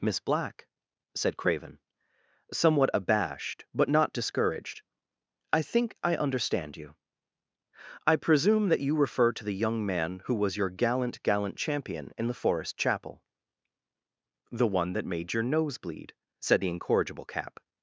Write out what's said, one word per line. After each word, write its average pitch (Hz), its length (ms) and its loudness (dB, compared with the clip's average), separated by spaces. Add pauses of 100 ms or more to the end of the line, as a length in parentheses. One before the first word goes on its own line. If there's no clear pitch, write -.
"Miss 104 160 0
Black," 147 480 -4 (460)
said - 240 -2
Craven, 78 420 -2 (720)
somewhat 151 400 4
abashed 98 800 0
but 131 160 2
not 151 280 2
discouraged. 101 680 -2 (720)
"I 160 100 2
think 233 400 -2
I 170 140 0
understand 110 640 -2
you. 76 180 -14 (1080)
I 160 100 6
presume 175 540 4
that 160 100 4
you 143 160 0
refer 123 380 4
to - 100 -10
the 104 120 0
young 110 280 0
man 92 400 0
who 123 120 0
was 101 200 0
your 98 140 0
gallant 120 520 -2
gallant 104 360 0
champion 101 580 -6
in 117 120 -2
the 123 120 -6
Forest 87 380 -2
Chapel." 95 460 -4 (1300)
"The 117 180 0
one 90 260 0
that 90 100 -2
made 87 300 -4
your 113 100 -2
nose 147 320 -2
bleed," 80 380 -10 (260)
said 101 220 4
the 95 80 0
incorrigible 85 560 0
Cap. - 340 -8 (240)